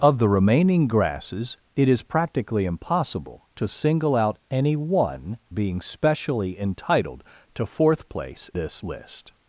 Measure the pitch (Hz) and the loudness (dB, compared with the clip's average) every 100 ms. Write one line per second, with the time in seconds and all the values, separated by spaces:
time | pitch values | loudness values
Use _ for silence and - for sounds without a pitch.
0 | 143 135 110 101 98 127 185 180 139 110 | 4 4 4 6 6 6 4 4 2 2
1 | 85 73 - 95 123 - _ - 135 123 | 0 -4 -8 -8 -8 -12 _ 0 2 2
2 | - 160 170 - 113 110 95 85 - 175 | 0 -2 -2 -4 -2 -2 0 -4 -2 -2
3 | 147 95 69 - _ - 107 - 151 160 | -2 -6 -10 -18 _ -6 -6 -2 0 2
4 | 151 127 110 104 _ 131 143 151 156 185 | 2 2 0 -2 _ -2 0 0 0 0
5 | 95 65 73 117 _ 87 101 90 - - | 0 -4 -10 -10 _ -4 -2 -2 -8 0
6 | 156 156 - 123 95 92 101 92 - 160 | 0 0 -2 -2 -2 -2 -4 -4 0 0
7 | 78 65 - - _ - 117 - 156 160 | 0 -10 -20 -20 _ -8 -8 2 2 2
8 | - - 67 - - 87 80 - 87 64 | -4 -10 -10 -12 -8 -6 -6 -8 -10 -10
9 | - - - _ | -14 -20 -20 _